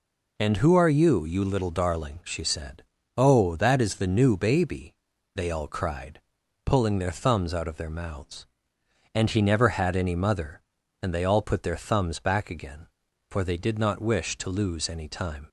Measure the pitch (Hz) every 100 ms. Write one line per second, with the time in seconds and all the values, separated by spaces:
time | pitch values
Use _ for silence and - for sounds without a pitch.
0 | _ _ _ _ 107 104 151 180 170 143
1 | 170 104 78 92 98 98 90 85 90 82
2 | 76 76 - - 82 80 71 - _ _
3 | _ - 135 131 90 82 110 135 107 -
4 | 92 95 135 95 104 151 175 67 64 _
5 | _ _ _ - 87 80 76 - 85 71
6 | 71 - _ _ _ _ - 135 110 101
7 | 90 - 135 110 87 85 82 78 80 82
8 | 85 73 - - - _ _ _ _ _
9 | _ 110 110 117 101 107 120 - 90 92
10 | 90 87 101 92 80 - _ _ _ _
11 | 95 85 90 104 - 101 90 82 - 107
12 | 87 80 92 101 - 80 - 73 87 _
13 | _ _ _ 101 90 87 113 107 110 98
14 | 107 104 - - - 92 101 80 - 82
15 | 78 - 90 73 71